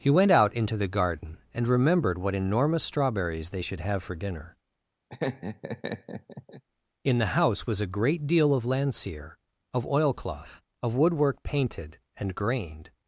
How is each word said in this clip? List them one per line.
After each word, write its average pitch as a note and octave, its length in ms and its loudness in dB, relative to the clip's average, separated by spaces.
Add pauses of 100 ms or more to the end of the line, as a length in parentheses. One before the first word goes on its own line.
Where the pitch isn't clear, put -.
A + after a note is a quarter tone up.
He - 80 2
went F#3 220 6
out A2 240 6
into A2+ 220 0
the G2+ 100 0
garden F2 500 -2 (160)
and A#2 140 -2
remembered B2 500 4
what F#2 160 0
enormous A2+ 500 0
strawberries F2+ 680 -2
they F#2 100 -4
should F2 200 -6
have G2 200 -2
for F#2 140 -8
dinner. E2+ 420 -8 (2500)
In B2+ 140 2
the G#2 160 0
house C#3+ 320 0
was G2+ 140 -2
a F#2+ 160 -4
great C#3+ 320 0
deal D3+ 260 4
of B2 100 0
Landseer, A#2+ 760 -4 (340)
of B2 120 -2
oilcloth, C3+ 800 -2 (220)
of A#2 100 0
woodwork D3 480 2
painted A#2 560 -2 (180)
and G2 200 -2
"grained." F#2+ 560 -4 (160)